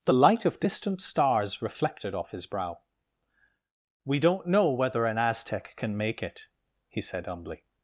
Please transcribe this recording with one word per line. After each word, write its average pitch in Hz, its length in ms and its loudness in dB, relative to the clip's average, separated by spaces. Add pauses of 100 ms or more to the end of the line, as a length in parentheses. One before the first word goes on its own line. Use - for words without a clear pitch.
The 135 80 4
light 156 320 6
of - 140 0
distant 185 420 -2
stars 120 600 2
reflected 110 540 -4
off 87 160 -4
his 92 140 -8
brow. 90 360 -6 (1300)
"We 139 140 0
don't 175 280 2
know 180 240 4
whether 123 340 0
an 110 120 0
Aztec 117 580 -2
can 107 220 -4
make 107 260 -2
it," - 240 -10 (400)
he - 140 -6
said 90 240 -4
humbly. 87 380 -10 (200)